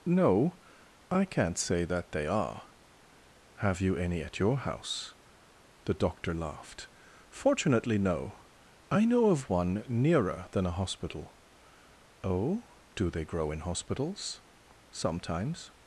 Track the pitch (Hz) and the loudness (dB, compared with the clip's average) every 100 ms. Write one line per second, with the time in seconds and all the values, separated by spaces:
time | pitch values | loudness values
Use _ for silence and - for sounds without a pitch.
0 | - 180 156 95 160 - - - - - | 2 4 6 6 4 -2 -20 -20 -20 -20
1 | - 185 196 - 90 90 - 87 85 90 | -2 0 0 2 0 0 0 0 0 -2
2 | - - 76 107 65 55 - - - - | -2 -4 0 0 -2 -6 -16 -20 -20 -20
3 | - - - - - - 104 92 95 92 | -20 -20 -20 -20 -20 -2 -2 2 2 2
4 | 87 85 73 - 98 135 85 - - - | 0 -2 -6 0 0 2 -2 -6 -8 -8
5 | - - - - - - - - - 92 | -10 -18 -20 -20 -20 -20 -20 -10 -4 0
6 | 95 - - 82 78 69 - - - - | 0 0 -4 -4 -4 -8 -16 -16 -18 -20
7 | - - - - 277 285 170 117 123 107 | -20 -20 -20 0 2 2 4 2 2 2
8 | 95 78 73 - - - - - - 185 | 2 0 -4 -12 -20 -20 -20 -20 0 2
9 | 226 240 220 156 135 90 90 98 120 117 | 4 4 4 2 2 0 2 -2 -2 2
10 | 143 165 90 71 92 104 92 87 92 - | 4 4 2 -4 -4 0 0 0 -4 -4
11 | 85 78 - - - - - - - - | -8 -8 -12 -18 -20 -20 -20 -20 -20 -20
12 | - - 98 92 123 214 - - - - | -20 -6 -2 0 0 -2 -6 -20 -16 -2
13 | 85 80 78 85 76 78 85 87 - - | -2 -2 -4 -2 -2 -2 -4 -6 -4 -4
14 | 151 202 - - - - - - - - | -4 -4 -10 -12 -18 -20 -20 -20 -18 -4
15 | - 85 - 85 117 170 - - | -4 -4 -4 -4 -4 -6 -12 -20